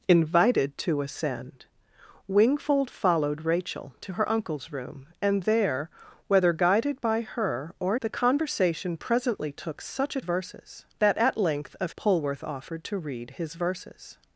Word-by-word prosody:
Invited 170 - +5
to 155 -5 0
ascend, 130 -3 -5 0.6
Wingfold 270 +7 +4
followed 155 -6 +1
Rachel 165 -5 -2
to 190 - -8
her 215 +4 0
uncle's 165 -9 -2
room, 135 +1 -8
and 200 -2 +2
there, 190 -10 +1 0.4
whether 185 -3 +5
guided 220 - +2
by 225 -1 +1
her 170 - -3
or 195 +6 +1
the 225 - -3
conversation 220 - +1
presently 235 - -1
took 150 +1 -8
such 275 +1 -3
a - - +1
verses 180 -1 -6
that 210 -1 +4
at 235 +2 +3
length, 155 -7 -1
of 185 -3 -2
Polwarth 150 -9 +1
offered 155 +3 -7
to 205 - -3
read 130 -7 -7
his 160 +2 -6
verses. 180 +2 -6
175 Hz, 140 wpm, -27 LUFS, 150-220 Hz, 0.6 s, Invited